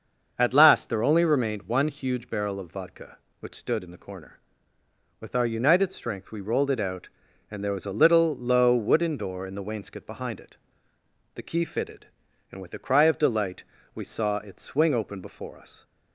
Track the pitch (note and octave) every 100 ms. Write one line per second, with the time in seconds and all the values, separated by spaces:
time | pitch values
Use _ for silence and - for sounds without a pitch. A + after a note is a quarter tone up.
0 | _ _ _ - A#2+ C3 D#3 B2 - A2
1 | A#2+ E3 E3+ C#3 A2+ G#2+ F2 B2 D3+ -
2 | C3 B2 - G#2+ G#2 G2 F2 G2 F#2 -
3 | F2+ - _ _ - - - A2+ F2 F2
4 | - F#2+ D2+ - _ _ _ _ _ _
5 | _ _ A2 B2+ A#2+ A2+ C3 F3 F#3 -
6 | A#2+ G2 - A2 G2 B2+ C#3 B2 F#2+ F#2
7 | - _ _ _ _ G#2 G2+ G2 G#2 G2+
8 | D#3+ E3 E3 C3+ A#2+ B2 B2 B2 G#2+ D#3
9 | E3+ C3+ G2 F#2 F#2+ G2 G2 A2 - G2+
10 | - - B2+ A2 - - _ _ _ _
11 | _ _ _ - - E3+ E3 - G2 -
12 | - _ _ _ _ G2 F#2 G#2+ - C3+
13 | D#3+ D#3 C#3+ A2 G2 F#2 - _ _ -
14 | G2+ - G#2+ G#2 G#2+ - - C#3 D#3+ B2+
15 | G2+ G2+ F#2+ - F2+ C#2 - - _ _
16 | _